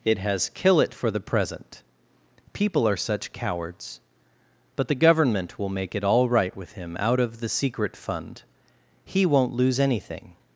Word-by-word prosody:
"It 110 0 +2
has 100 -1 -1
kill 190 0 +4
it - - +2
for - - -2
the - - -2
present. - - -4 0.7
People 200 - +1
are 100 -2 +1
such - - -3
cowards. 85 0 -7 0.7
But 135 - -1
the 150 - +1
Government 135 - +3
will 100 -1 -3
make 95 -1 -5
it 100 - -3
all 120 +5 +4
right 115 -6 +1
with 95 -2 -12
him 90 -4 -9
out 120 +5 +2
of 115 -2 -1
the 115 -1 -4
secret 115 -6 -1
fund. - - -8 0.6
He 195 0 +1
won't 135 -6 +3
lose 125 +1 +1
anything." 135 -5 -2
115 Hz, 170 wpm, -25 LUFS, 100-130 Hz, 0.7 s, kill